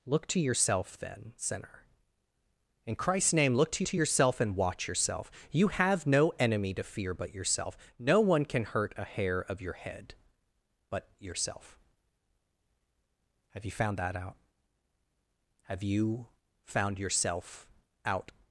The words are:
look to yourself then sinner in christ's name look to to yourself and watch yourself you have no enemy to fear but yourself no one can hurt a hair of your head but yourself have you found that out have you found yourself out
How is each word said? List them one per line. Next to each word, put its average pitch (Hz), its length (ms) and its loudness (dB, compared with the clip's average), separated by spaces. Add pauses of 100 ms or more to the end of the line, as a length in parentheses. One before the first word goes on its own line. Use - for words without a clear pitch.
look 135 220 0
to - 120 0
yourself 117 580 2
then 104 380 -12
sinner - 500 -8 (1000)
in 113 100 -4
christ's 190 380 2
name 143 200 6
look 139 180 4
to - 120 -2
to 185 120 -2
yourself 147 440 4
and 107 160 0
watch 92 300 0
yourself - 440 -4 (200)
you 185 180 4
have 190 380 2
no 143 320 6
enemy 104 360 2
to 95 100 -4
fear 92 300 -4
but 85 200 -8
yourself 95 420 -2 (220)
no 147 220 4
one 175 240 4
can 123 200 0
hurt 104 320 -2
a 104 80 -6
hair 92 360 0
of 90 220 -6
your 87 100 -6
head - 420 -12 (760)
but - 180 -6 (100)
yourself - 600 -8 (1700)
have 104 140 -12
you 98 80 -6
found 104 260 -2
that 92 180 -4
out 92 200 -8 (1300)
have 95 180 -8
you 110 460 0 (360)
found 101 340 -2
yourself 90 720 -4 (340)
out 98 280 -4 (200)